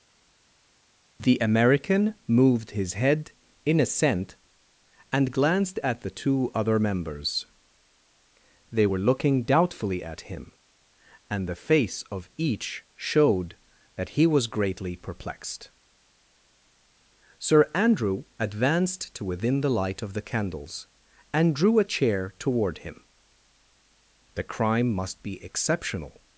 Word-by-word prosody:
The 125 -1 +5
American 140 - +4
moved 120 -1 +4
his 95 -3 -4
head 145 +7 +1 0.3
in 155 +2 +3
assent 95 -8 +1 0.8
and 135 -1 +2
glanced 180 +9 +1
at 120 -3 -1
the - - -6
two 135 -2 -1
other 110 0 +2
members. 85 -9 -2 1.3
They 110 -2 +4
were 95 -2 0
looking 130 +2 +2
doubtfully 115 - +1
at 80 0 -12
him, - - -12 0.8
and 95 -3 -4
the 90 - -5
face 145 - +1
of 95 -3 -9
each 155 -10 -3
showed 100 - +2 0.4
that 95 0 -5
he 155 +3 +4
was 145 -7 +3
greatly 95 -4 -3
perplexed. 90 - -10 1.7
Sir 155 -1 +5
Andrew 185 - +2 0.2
advanced 140 - 0
to 105 - -7
within 115 +9 -1
the 140 -1 +1
light 95 -5 -2
of 105 -4 -8
the 105 - -4
candles 95 -10 -6 0.5
and 160 +2 +4
drew 205 - +4
a 205 - +4
chair 100 - 0
toward 110 - -1
him. - - -14 1.3
"The - - -5
crime 115 +2 +1
must 95 -1 -5
be 100 -3 -10
exceptional - - -3
115 Hz, 120 wpm, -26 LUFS, 95-145 Hz, 1.7 s, The